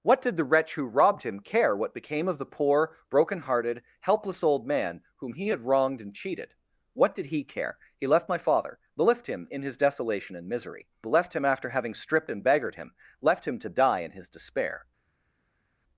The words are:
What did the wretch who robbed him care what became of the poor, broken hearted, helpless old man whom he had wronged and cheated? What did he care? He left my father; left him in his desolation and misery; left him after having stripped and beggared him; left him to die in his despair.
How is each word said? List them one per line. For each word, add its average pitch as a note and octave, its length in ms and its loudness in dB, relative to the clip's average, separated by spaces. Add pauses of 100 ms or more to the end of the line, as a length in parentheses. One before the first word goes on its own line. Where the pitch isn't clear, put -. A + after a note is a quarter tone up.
What B3 200 4
did A#3 120 -2
the D#3+ 80 0
wretch D#3 300 2
who D3 120 -4
robbed C#3+ 360 4
him G2+ 200 -6
care D#3 360 2
what G#2+ 160 -2
became D3+ 340 -4
of D#3+ 120 -2
the C3+ 60 -4
poor, D3 520 0 (120)
broken E3 320 2
hearted, A#2+ 420 -2 (160)
helpless G3 460 0
old C#3+ 200 2
man A2 360 -2 (160)
whom B2 160 -10
he F#3+ 160 -6
had D3+ 140 -2
wronged C3+ 380 2
and G2+ 140 -12
cheated? - 400 -10 (380)
What G3+ 240 2
did E3 100 -8
he D3 160 -4
care? - 360 -8 (180)
He C3+ 100 -6
left E3 220 4
my F3 100 -2
father; - 400 -2 (160)
left A3+ 320 2
him F2+ 240 -8
in C#3 120 -8
his C#3 140 -8
desolation A2+ 600 -2
and F2 100 -12
misery; G2+ 400 -8 (160)
left D#3 320 0
him C#3+ 100 -2
after C3+ 260 0
having A#2 240 -4
stripped - 360 -2
and A2 140 -8
beggared B2+ 320 2
him; D#2 180 -14 (260)
left D#3+ 240 2
him B2+ 140 -6
to G#2+ 100 -10
die A#2+ 300 2
in E2+ 140 -6
his F#2 160 -16
despair. - 580 -6 (1120)